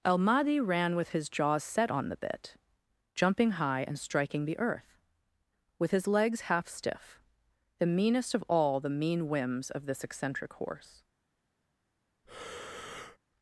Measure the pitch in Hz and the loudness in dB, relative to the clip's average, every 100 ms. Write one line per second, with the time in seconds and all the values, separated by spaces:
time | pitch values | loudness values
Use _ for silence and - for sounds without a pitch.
0 | 185 180 196 254 285 294 214 175 175 170 | 4 4 6 4 4 2 2 2 2 0
1 | 165 165 151 - 147 151 - - 226 139 | 0 -2 -2 0 2 2 0 0 0 0
2 | 117 87 - - - - _ _ _ _ | -2 -6 -6 -8 -10 -20 _ _ _ _
3 | _ - 185 196 233 175 143 131 - 143 | _ 2 2 4 2 2 0 0 -2 -6
4 | - 147 143 147 147 - 233 - - _ | -2 0 0 -2 -2 -2 -2 -2 -10 _
5 | _ _ _ _ _ _ _ _ 170 190 | _ _ _ _ _ _ _ _ 0 2
6 | 190 208 220 233 - 175 - - - - | 2 2 2 -2 0 -2 -2 -6 -6 -6
7 | - - _ _ _ _ _ _ 175 175 | -14 -20 _ _ _ _ _ _ 2 2
8 | 214 247 240 226 - 170 147 135 143 143 | 2 2 0 -4 2 2 4 2 -2 0
9 | 156 170 156 147 127 127 135 - 143 135 | 0 0 0 0 0 -4 -6 -8 -6 -6
10 | - - 139 135 - - - - - - | -8 -6 -6 -6 -10 -8 -8 -8 -12 -20
11 | _ _ _ _ _ _ _ _ _ _ | _ _ _ _ _ _ _ _ _ _
12 | _ _ _ - - - - - - - | _ _ _ -16 -14 -12 -12 -14 -14 -14
13 | - - _ _ | -16 -20 _ _